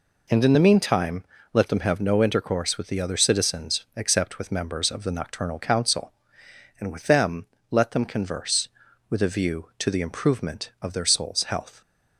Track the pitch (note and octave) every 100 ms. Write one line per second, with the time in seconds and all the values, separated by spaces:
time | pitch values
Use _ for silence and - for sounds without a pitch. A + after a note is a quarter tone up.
0 | _ _ _ A2+ C3 C#3 F#3 G3+ - F#2+
1 | E2+ F2+ - - _ A2+ - G2 G2+ F2+
2 | G2+ G#2 A2 G2+ - F#2 E2+ - E2+ F#2+
3 | F2+ F#2 - G2+ - E2+ D#2+ - - -
4 | A2 G2+ F2 - - F#2 E2+ E2 F2 G#2
5 | G2 E2+ D2+ - F2+ E2 - A#2 A#2 -
6 | - _ _ _ - - - _ G2 E2+
7 | - D3 F#2+ E2+ - _ _ A#2 A2+ B2
8 | A#2 A2+ F#2 E2 - - - _ _ _
9 | _ G#2+ G2 G2 F2+ E2 - _ - F#2+
10 | E2 - D3+ B2+ E2 D2 - _ F2+ F2+
11 | E2+ - - - - E2+ - - _ _
12 | _